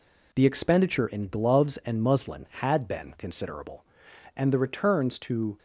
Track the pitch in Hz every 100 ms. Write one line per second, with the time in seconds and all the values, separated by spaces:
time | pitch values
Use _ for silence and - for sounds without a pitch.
0 | _ _ _ - 135 135 - 175 190 -
1 | 113 104 98 107 113 135 147 - - 113
2 | 117 139 - - 135 - 131 151 101 85
3 | 73 - 90 - 90 76 71 - _ _
4 | - - - - 139 131 131 - 202 185
5 | 127 - - 117 110 98